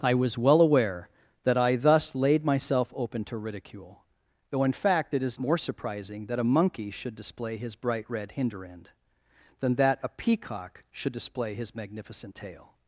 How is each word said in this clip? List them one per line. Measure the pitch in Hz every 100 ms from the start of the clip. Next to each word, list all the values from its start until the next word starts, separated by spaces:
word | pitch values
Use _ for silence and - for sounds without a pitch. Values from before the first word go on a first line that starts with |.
I | 131
was | 127 127 120
well | 123 156
aware | 165 139 110 90 - _ _ _
that | 127 123
I | 123
thus | 127 147 156 -
laid | 135 135 151
myself | 156 139 - 131 120
open | 135 120 117
to | 104 113
ridicule; | 107 101 - 98 90 95 _ _ _ _ _
though | 135
in | 135
fact | 131 202 175 147
it | 127
is | 127 117
more | 127 165
surprising | - - 120 104 98 107 107
that | 120
a |
monkey | 120 143 185 - 104
should | - 123
display | 110 104 - 117 110
his | 117
bright | - 123 113 -
red | 113 104
hinder | - 123 101
end | 90 90 92 _ _ _ _ _ _ _
than | 131
that | 123 135 127
a | 123
peacock | - - 226 - 104 90 - _
should | - 143
display | 117 - - 113
his | 104 113
magnificent | - 101 107 - 110 107
tail. | - 98 82 - _